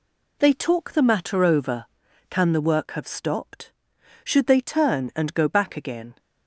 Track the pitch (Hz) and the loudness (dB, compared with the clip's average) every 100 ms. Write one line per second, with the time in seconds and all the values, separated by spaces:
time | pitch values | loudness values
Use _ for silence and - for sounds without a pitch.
0 | _ _ _ _ 285 269 - 349 - - | _ _ _ _ 2 2 0 0 0 0
1 | 247 214 - 190 180 151 135 120 107 _ | 2 0 -2 0 2 2 0 -8 -8 _
2 | _ _ _ - 175 160 156 156 - - | _ _ _ -2 0 2 0 -2 -2 -12
3 | - - 156 170 - - - _ _ _ | -12 -8 -6 -6 -8 -20 -20 _ _ _
4 | _ - - 277 277 262 - 311 294 139 | _ -20 -2 -2 2 2 2 0 0 0
5 | 127 - 156 - 151 202 196 - 139 117 | -4 -4 -4 0 0 0 -4 -10 -10 -12
6 | 117 117 _ _ | -14 -20 _ _